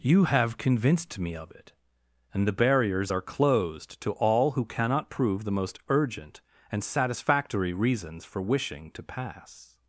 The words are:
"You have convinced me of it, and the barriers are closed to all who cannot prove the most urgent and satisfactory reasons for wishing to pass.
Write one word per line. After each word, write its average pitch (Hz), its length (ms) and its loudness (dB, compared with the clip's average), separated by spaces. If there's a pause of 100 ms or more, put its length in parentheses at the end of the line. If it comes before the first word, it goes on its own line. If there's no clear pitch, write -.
"You 180 200 6
have 120 340 2
convinced 131 600 2
me 85 160 -4
of 80 160 -12
it, - 220 -20 (600)
and 101 140 2
the 107 40 2
barriers 101 600 2
are 92 100 0
closed 101 800 0
to 104 120 -4
all 117 400 2
who 127 120 -2
cannot 117 460 -2
prove 107 340 0
the 107 80 -2
most 95 260 -2 (120)
urgent 123 500 -2 (320)
and 104 100 -2
satisfactory 123 920 0
reasons 92 500 -2
for - 180 -6
wishing 92 500 -4
to - 120 -14
pass. - 760 -14 (100)